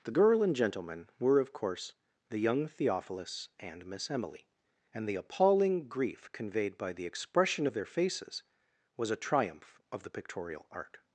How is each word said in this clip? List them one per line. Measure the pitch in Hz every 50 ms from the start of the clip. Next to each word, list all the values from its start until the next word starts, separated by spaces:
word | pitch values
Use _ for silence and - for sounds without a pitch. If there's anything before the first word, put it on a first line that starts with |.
| _
The | 117
girl | 113 156 202 220 226 220
and | 214 190 151
gentleman | 123 120 104 - 98 87 82 82 85 85 _ _ _
were, | 123 131 139 139
of | 131 -
course, | - - - 95 90 - - - - _ _ _ _ _ _ _
the | 113 107
young | 107 113 120 139 151 151
Theophilus | - - 151 120 95 92 - - 95 92 87 - - - - - _ -
and | - 90 80 87 87
Miss | 90 98 98 - -
Emily, | 147 127 104 80 76 - _ _ _ _ _ _ _ _ _ _ -
and | 117 110 107
the | 101
appalling | 92 - _ - - 196 196 196 196 196 190 190 180 151 120
grief | 117 131 135 98 - - - -
conveyed | - - 117 104 95 110 104 101 95 -
by | 104 92
the | 90 87 87
expression | 85 - - - _ - 170 185 180 - - 151
of | 135
their | 110 113 92
faces | - - 170 175 190 - - - - - - _ _ _ _ _ _ _ _ _ _ _ -
was | 117 107
a | 110
triumph | - - - 151 143 117 90 76 78 - - - _ _ _
of | - 101 -
the | 85
pictorial | - 107 - - - 101 87 85 78 76 - _
art. | - 90 80 - - - _ _